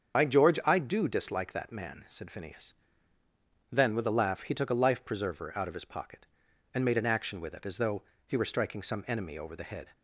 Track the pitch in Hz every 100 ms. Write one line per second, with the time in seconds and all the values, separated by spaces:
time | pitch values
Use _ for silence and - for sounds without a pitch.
0 | _ 131 147 139 156 151 - 185 127 214
1 | 156 104 - 95 92 - - 110 85 76
2 | 73 - 92 - 80 - - _ _ _
3 | _ _ _ _ _ _ _ 123 127 110
4 | 113 113 98 92 - 139 139 120 127 123
5 | - 104 98 85 78 101 90 82 - 90
6 | - - _ _ _ _ _ 131 127 113
7 | 117 113 - 95 80 - 101 90 113 104
8 | _ _ _ 127 110 - 107 104 - 104
9 | - 113 87 76 78 82 85 95 69 _